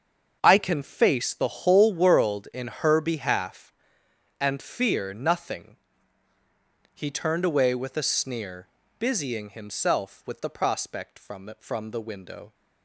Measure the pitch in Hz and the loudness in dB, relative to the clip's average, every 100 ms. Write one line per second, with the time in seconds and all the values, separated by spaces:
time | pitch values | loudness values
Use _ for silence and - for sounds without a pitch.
0 | _ _ _ _ 160 202 - 156 - - | _ _ _ _ 6 6 4 -4 -4 2
1 | 214 131 - - 127 - - 190 220 170 | 2 4 -2 -2 -4 0 4 6 6 6
2 | 185 156 110 104 - 127 123 - 156 156 | 6 6 4 -2 -8 -10 -10 -2 2 2
3 | 151 156 127 110 92 - - _ _ _ | 0 -4 0 -2 -2 -12 -20 _ _ _
4 | _ _ _ _ 139 135 - - 247 127 | _ _ _ _ -2 -2 -10 -4 0 0
5 | 95 101 147 175 - 87 104 107 _ _ | -4 -4 -2 -2 -4 -12 -12 _ _ _
6 | _ _ _ _ _ _ _ _ _ _ | _ _ _ _ _ _ _ _ _ _
7 | 147 - 160 165 180 143 127 127 127 156 | -8 -4 -2 0 0 2 2 0 -4 -4
8 | - - - 120 98 90 - _ _ _ | -4 -4 -4 -6 -8 -12 -18 _ _ _
9 | 240 220 139 110 104 113 104 - 180 143 | -4 -2 -4 -6 -6 -12 -10 -4 0 0
10 | 98 - - 120 151 - 135 110 - 101 | -2 -12 -12 -8 -8 -2 -2 -2 -6 -10
11 | 95 - - 98 98 - - 117 110 113 | -12 -16 -14 -14 -12 -16 -8 -8 -6 -8
12 | 110 101 92 92 101 _ _ _ | -8 -12 -12 -16 -16 _ _ _